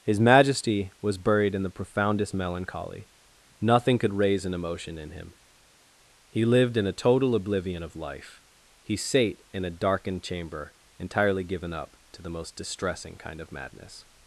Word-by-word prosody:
His 105 -1 0
majesty 120 -5 +6
was 105 -2 -3
buried 105 +1 +3
in 100 - -2
the 95 - -3
profoundest 105 +3 -2
melancholy; 90 -1 -7 0.5
nothing 120 +3 +4
could 110 -3 -1
raise 100 -1 +1
an 90 - -4
emotion 85 -1 -7
in 75 -1 -13
him; - - -16 1.0
he 110 - 0
lived 120 +1 +4
in 105 -3 +1
a 95 - -4
total 125 0 +4
oblivion 95 -4 -3
of 80 - -13
life; - - -12 0.4
he - - -4
sate - - +1
in 95 - -5
a 90 - -4
darkened 95 +1 -2
chamber, 80 -5 -9 0.2
entirely 95 +1 0
given 85 -1 -7
up 80 - -10 0.2
to - - -18
the 85 - -10
most 85 0 -10
distressing - - -6
kind - - -13
of - - -16
madness. - - -15
100 Hz, 165 wpm, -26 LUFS, 90-110 Hz, 1.0 s, majesty